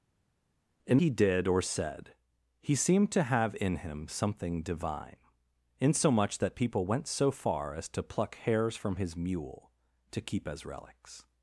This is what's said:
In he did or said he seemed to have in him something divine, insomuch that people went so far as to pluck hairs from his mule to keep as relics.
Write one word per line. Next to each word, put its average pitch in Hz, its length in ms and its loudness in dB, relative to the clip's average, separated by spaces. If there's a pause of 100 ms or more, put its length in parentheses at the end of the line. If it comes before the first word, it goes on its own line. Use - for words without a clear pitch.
(840)
In 127 140 6
he 165 120 6
did 95 380 4
or 92 140 6
said - 520 -6 (460)
he 143 160 0
seemed 196 360 4
to 180 120 2
have 117 320 2
in 92 220 0
him 76 300 -8
something 87 540 -2
divine, 78 560 -6 (640)
insomuch 131 580 2
that 95 180 -2
people 113 300 0
went 123 220 -2
so 139 220 2
far 73 440 -4
as - 160 -8
to 92 120 -4
pluck - 340 -4
hairs 113 400 0
from 98 200 -4
his 87 200 -4
mule 85 560 -6 (400)
to 107 100 -4
keep - 260 -4
as 73 160 -8
relics. - 640 -14 (160)